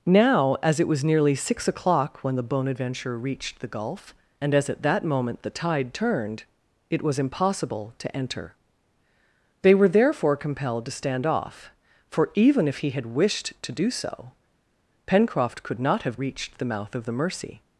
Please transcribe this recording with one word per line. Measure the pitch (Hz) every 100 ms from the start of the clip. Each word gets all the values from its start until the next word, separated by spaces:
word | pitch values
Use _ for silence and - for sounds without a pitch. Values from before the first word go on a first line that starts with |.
Now, | - 190 247 220 135 -
as | 160 151
it | 170
was | 151
nearly | 151 156 147
six | 139 - 240 -
o'clock | - 185 165 139 -
when | 135
the | 127
"Bonadventure" | 117 139 135 127 127 127 131 117
reached | 131 123 - -
the | 117
gulf, | 113 110 190 - - _ _
and | 143
as | 143 135
at | -
that | 147 196
moment | 165 135 123 120
the | 110
tide | - 170 151 127
turned, | - 233 175 107 110 - _ _ _ _
it | 160
was | 156 135
impossible | 135 - 190 190 135 107 107 -
to | -
enter. | 135 127 - 87 _ _ _ _ _ _ _ _ _ _ _
They | 190
were | 196 196
therefore | 202 262 320 151
compelled | 143 151 135 139 117
to | 117
stand | - 143 127 151
off, | 123 - - - _ _ _ _
for | - 156
even | - 240 277 151
if | -
he | 147
had | 131
wished | 113 120 208 - - -
to | -
do | 117 214
so, | - - - 123 _ _ _ _ _ _ _ -
Pencroft | 190 226 - 120 -
could | - 113
not | 135 208
have | 139
reached | 117 135 - -
the | -
mouth | 127 107 104
of | 127
the | 113
Mercy. | 117 175 - - - _